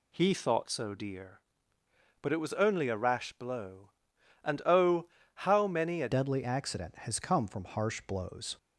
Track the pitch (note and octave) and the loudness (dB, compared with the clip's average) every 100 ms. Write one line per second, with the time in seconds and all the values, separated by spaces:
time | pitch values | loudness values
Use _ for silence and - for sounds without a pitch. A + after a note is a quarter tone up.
0 | _ - F#3 F3+ - A#2 - - A2 G2+ | _ 2 2 2 2 0 0 -6 -6 -6
1 | G#2 F#2 F#2+ G2+ _ _ _ _ _ _ | -8 -10 -14 -20 _ _ _ _ _ _
2 | _ _ D3 D#3+ D#3 - G#3 F#3 C3 G#2+ | _ _ -2 -2 -2 2 2 4 0 2
3 | B2 B2 - - B2 B2 F#2+ F#2+ G2+ _ | 2 2 -4 -10 -6 -6 -8 -14 -20 _
4 | _ _ _ _ D3+ C#3+ - F3+ F3 F3 | _ _ _ _ -4 -2 4 6 6 2
5 | D#3+ _ _ - F#3 G#3 G#3 E3+ D#3+ E3+ | -2 _ _ -6 2 4 4 0 -2 -2
6 | B2 C3 C3+ C3+ B2 C3 - F#2+ F2+ - | 0 0 2 -2 0 -2 -4 -6 -8 -10
7 | - G#2+ - F3+ G#2+ - F2+ - A2 - | -8 -6 0 0 0 -6 -6 -2 -2 -4
8 | - F#2+ F2 F2+ - - _ | -6 -6 -6 -10 -12 -12 _